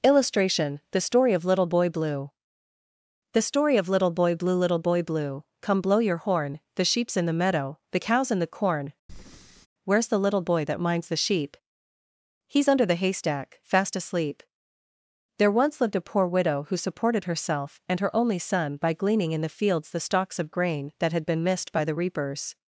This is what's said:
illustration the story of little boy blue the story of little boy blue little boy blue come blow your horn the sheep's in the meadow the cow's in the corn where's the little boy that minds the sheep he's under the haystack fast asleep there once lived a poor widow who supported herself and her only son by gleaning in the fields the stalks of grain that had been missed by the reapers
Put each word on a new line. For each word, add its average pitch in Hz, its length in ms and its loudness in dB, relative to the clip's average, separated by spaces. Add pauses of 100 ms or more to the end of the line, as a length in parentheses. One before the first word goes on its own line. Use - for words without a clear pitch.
illustration 190 760 2 (120)
the 185 80 0
story 247 300 2
of 175 140 0
little 185 220 2
boy 175 200 2
blue 151 440 -4 (1000)
the 226 80 4
story 285 360 2
of 175 100 2
little 185 220 2
boy 175 240 2
blue 175 220 0
little 180 240 2
boy 175 240 0
blue 147 400 -4 (180)
come 196 180 0
blow 196 200 2
your 196 180 0
horn 151 420 -2 (140)
the 185 120 -2
sheep's - 300 -2
in 170 120 0
the 165 120 0
meadow 156 380 -2 (140)
the 180 80 -2
cow's 240 340 0
in 208 80 0
the 170 80 0
corn 151 460 -4 (920)
where's 208 240 2
the 214 100 0
little 196 220 2
boy 165 240 0
that - 160 -4
minds 170 300 -2
the 165 60 -2
sheep 156 420 -2 (920)
he's 285 220 2
under 262 160 4
the 175 80 2
haystack 170 680 -4
fast 190 320 0
asleep 160 480 -4 (960)
there 208 100 6
once 262 320 0
lived 214 140 0
a 175 60 0
poor 190 260 0
widow 170 420 0
who 185 80 -2
supported 226 460 -2
herself 151 640 -4
and 180 120 -2
her 196 160 -2
only 226 220 2
son 160 380 -2
by 165 180 -2
gleaning 196 380 0
in 160 100 -2
the 156 80 -2
fields 185 400 -2
the 170 100 -6
stalks - 380 -2
of 156 140 -6
grain 156 480 -2
that 165 120 0
had 165 140 -2
been 165 160 0
missed 180 300 -2
by 156 120 -2
the 151 120 -2
reapers 156 580 -4 (200)